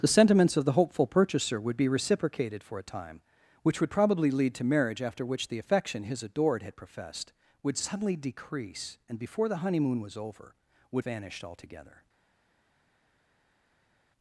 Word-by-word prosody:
The 145 Hz, -, +5 dB
sentiments 195 Hz, -2 st, +8 dB
of 150 Hz, -, +2 dB
the 145 Hz, -, +4 dB
hopeful 155 Hz, -2 st, +3 dB
purchaser 150 Hz, -, +2 dB
would 120 Hz, +1 st, -4 dB
be 140 Hz, -, +3 dB
reciprocated 135 Hz, -, -1 dB
for -, -, -10 dB
a -, -, -13 dB
time, 90 Hz, -5 st, -12 dB, 0.4 s
which 160 Hz, +1 st, +1 dB
would 165 Hz, -3 st, 0 dB
probably 200 Hz, -8 st, +3 dB
lead 135 Hz, -2 st, +1 dB
to 125 Hz, -, -7 dB
marriage 125 Hz, -3 st, +2 dB
after 125 Hz, +1 st, -5 dB
which 130 Hz, +1 st, -4 dB
the 115 Hz, -, -6 dB
affection 120 Hz, -, -1 dB
his 120 Hz, +1 st, -6 dB
adored 110 Hz, +1 st, 0 dB
had 100 Hz, -, -14 dB
professed -, -, -11 dB, 0.3 s
would 140 Hz, -2 st, -3 dB
suddenly 205 Hz, -2 st, -2 dB
decrease, 140 Hz, -6 st, -9 dB
and 115 Hz, -, -9 dB
before 220 Hz, -, -2 dB
the 205 Hz, -3 st, -3 dB
honeymoon 155 Hz, -9 st, 0 dB
was 105 Hz, +1 st, -13 dB
over, 105 Hz, 0 st, -12 dB, 0.4 s
would 130 Hz, 0 st, -2 dB
vanished 110 Hz, -7 st, -9 dB
altogether. -, -, -17 dB
135 Hz, 160 wpm, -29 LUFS, 115-165 Hz, 0.4 s, sentiments